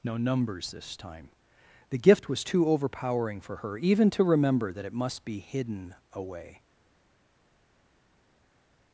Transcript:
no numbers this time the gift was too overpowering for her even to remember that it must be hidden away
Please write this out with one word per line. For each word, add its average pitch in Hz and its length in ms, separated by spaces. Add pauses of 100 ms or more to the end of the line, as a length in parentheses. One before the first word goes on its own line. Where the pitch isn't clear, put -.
no 117 140
numbers 117 540
this - 260
time 82 320 (600)
the 135 60
gift 190 320
was 131 140
too 175 240
overpowering 123 760
for 95 160
her 104 200
even 196 340
to - 120
remember 139 480
that 98 140
it 98 80
must 123 320
be 110 140
hidden 98 560 (180)
away 90 480 (2250)